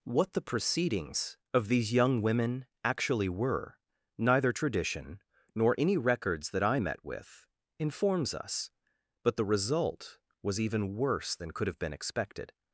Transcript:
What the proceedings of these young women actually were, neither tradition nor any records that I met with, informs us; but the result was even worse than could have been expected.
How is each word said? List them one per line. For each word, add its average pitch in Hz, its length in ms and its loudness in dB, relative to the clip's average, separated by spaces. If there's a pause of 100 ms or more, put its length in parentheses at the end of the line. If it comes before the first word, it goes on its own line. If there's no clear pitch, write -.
What 135 300 0
the - 80 0
proceedings 107 960 -2 (160)
of 117 140 2
these 117 260 2
young 123 300 4
women 120 420 0 (180)
actually 117 460 0
were, 98 480 -4 (400)
neither 123 340 4
tradition 90 720 -4 (320)
nor 113 240 4
any 180 180 2
records 113 540 0
that 95 140 0
I 120 160 2
met 90 260 -2
with, - 420 -12 (320)
informs 170 560 0
us; - 360 -8 (540)
but 117 120 2
the 113 80 0
result 104 760 -2 (220)
was 101 180 -2
even 104 360 0
worse 117 400 -2
than 82 160 -8
could - 160 -2
have 90 100 -4
been 80 140 -4
expected. - 640 -8 (200)